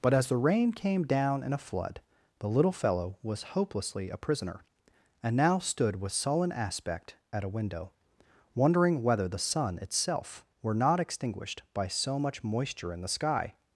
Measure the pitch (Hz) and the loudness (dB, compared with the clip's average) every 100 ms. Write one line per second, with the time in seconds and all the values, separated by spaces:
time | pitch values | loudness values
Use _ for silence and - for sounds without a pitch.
0 | 127 131 127 123 139 214 240 214 196 190 | 6 4 4 4 4 4 2 0 0 0
1 | 139 135 139 139 135 139 - 92 92 - | 2 2 2 0 -2 -4 -4 -4 -4 -8
2 | _ _ _ _ 104 117 180 180 110 90 | _ _ _ _ 0 4 4 2 2 2
3 | 90 95 110 104 - 185 196 104 - 101 | -2 -6 -6 -6 -4 -2 -2 -2 -4 -6
4 | 95 - - 147 92 - - _ _ _ | -6 -6 -2 -2 -2 -10 -18 _ _ _
5 | _ _ 117 120 160 185 - - 113 95 | _ _ -2 4 4 2 -2 0 0 0
6 | 95 - 139 156 180 131 104 - - 82 | -4 -2 0 0 0 -2 -4 -4 -6 -6
7 | - - _ 104 98 110 104 85 85 _ | -8 -20 _ -6 -4 -4 -4 -6 -10 _
8 | _ _ _ _ _ 120 143 175 175 156 | _ _ _ _ _ 2 4 6 4 4
9 | 117 110 92 95 - 160 120 87 98 - | 2 2 2 -2 -2 0 -2 -4 -4 -2
10 | - 165 - - _ _ 113 110 135 175 | -2 -4 -6 -18 _ _ -2 4 4 4
11 | 165 - 127 98 - - _ - 95 - | 0 -4 -4 -4 -8 -10 _ -4 -2 -2
12 | 135 139 143 - 113 110 135 - 87 87 | -2 0 -2 -2 -2 -2 -2 -6 -8 -6
13 | 90 - 156 131 - _ _ | -6 -2 0 0 -2 _ _